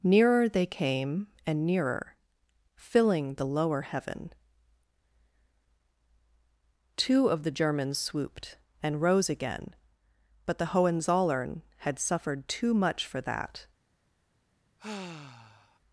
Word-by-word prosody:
Nearer 230 +5 +7
they 190 -4 +2
came, 150 0 -2 0.2
and 155 -1 -1
nearer, 180 +1 -1 0.6
filling 185 - +2
the 135 - -3
lower 150 +1 0
heaven. - - -8 2.6
Two 260 -1 +5
of 165 -6 0
the 160 - -1
Germans 140 -2 0
swooped 145 -2 -5 0.2
and 150 0 -2
rose 180 +1 +4
again, 150 - -6 0.7
but - - -2
the 170 - -2
Hohenzollern 170 -5 +1 0.2
had 145 -2 -4
suffered 150 -6 -2
too 235 -1 0
much 195 -5 +1
for - - -7
that. - - -7
165 Hz, 100 wpm, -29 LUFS, 145-190 Hz, 2.6 s, Nearer